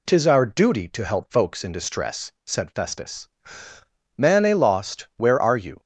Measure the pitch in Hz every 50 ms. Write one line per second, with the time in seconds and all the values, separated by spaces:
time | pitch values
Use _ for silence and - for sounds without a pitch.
0 | _ - 185 170 143 160 143 135 127 110 - - 202 247 202 110 87 85 - -
1 | 110 - 107 92 - _ - 123 101 87 - - - 95 - 90 - - - -
2 | 69 55 - - - - _ _ _ - - - 92 - _ - 92 - - -
3 | - - - - - _ _ _ _ - - - - - - - _ _ _ _
4 | _ _ _ - 131 156 190 208 208 208 208 190 139 107 95 95 104 - - -
5 | - _ _ - 113 120 127 - - 113 123 117 90 143 127 - _